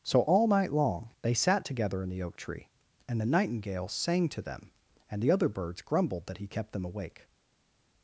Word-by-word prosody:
So 125 - +5
all 195 - +5
night 195 -6 +3
long 115 -8 +1
they 120 +1 +1
sat 185 - +4
together 105 -8 -2
in 95 - -5
the 90 0 -5
oak 85 - -8
tree, - - -10 0.4
and 115 -2 -2
the 110 - -1
Nightingale 110 - 0
sang 170 -1 +1
to - - -7
them, - - -11 0.4
and 105 - -5
the 120 - +4
other 190 - +4
birds 90 -3 -7
grumbled 85 -2 0
that 95 0 -9
he 100 - -8
kept 110 +1 -6
them 95 -3 -4
awake. 90 - -9
110 Hz, 200 wpm, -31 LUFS, 95-155 Hz, 0.4 s, So